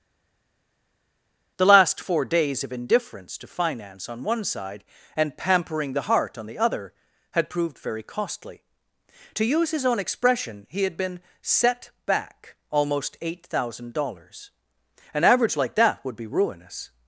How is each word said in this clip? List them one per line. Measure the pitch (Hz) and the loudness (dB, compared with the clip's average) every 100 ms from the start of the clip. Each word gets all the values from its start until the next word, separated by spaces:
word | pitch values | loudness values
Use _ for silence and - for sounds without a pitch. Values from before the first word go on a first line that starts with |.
| _ _ _ _ _ _ _ _ _ _ _ _ _ _ _ - | _ _ _ _ _ _ _ _ _ _ _ _ _ _ _ 4
The | 190 | 8
last | 196 175 - | 8 8 -2
four | - 165 123 | -2 0 2
days | 170 147 131 | 0 0 -2
of | 120 | -6
indifference | 123 120 240 - 104 90 - | -8 0 0 0 -14 -14 -16
to | 117 | -12
finance | - 170 123 101 98 - | -4 -4 -4 -12 -14 -10
on | 117 | -6
one | 156 233 | -4 -2
side, | 202 110 95 104 _ - - - | -4 -6 -8 -10 _ -20 -10 -2
and | 156 - | -2 -2
pampering | 170 185 - 156 143 | 0 0 0 -4 -2
the | 135 165 | -4 2
heart | 214 107 - | 0 0 -8
on | 107 | -10
the | 143 | -2
other, | 226 131 98 _ _ _ _ | 0 0 -8 _ _ _ _
had | - - | -4 -2
proved | 175 170 131 | -2 -4 -4
very | 123 110 | -6 -6
costly. | - - 196 - 104 90 _ _ _ _ _ - - - | -6 -6 -6 -8 -14 -16 _ _ _ _ _ -20 -14 -2
To | 226 | 0
use | 311 330 | 2 2
his | 311 254 | 0 0
own | 226 | 0
expression, | 180 - 247 247 - 101 - | -4 0 2 2 -2 -12 -10
he | 185 | -2
had | 190 160 | -2 -2
been | 185 180 _ _ | -6 -6 _ _
"set | - - 240 247 - _ - | -4 2 2 0 -14 _ -2
back" | 175 98 - - - _ | -2 -2 -20 -20 -20 _
almost | 151 147 143 - - | 0 2 0 -2 -6
eight | 165 175 - | -8 -8 -4
thousand | 151 123 110 120 | -4 -2 -6 -6
dollars. | 120 139 90 85 - - _ _ _ _ _ - | -4 -4 -6 -16 -20 -20 _ _ _ _ _ -8
An | 151 | 2
average | 170 247 233 147 | 4 6 2 2
like | 127 - | 0 4
that | 226 - | 2 2
would | 135 113 | -8 -8
be | 110 | -4
ruinous. | 147 190 87 87 - - _ | 0 0 -2 -14 -16 -16 _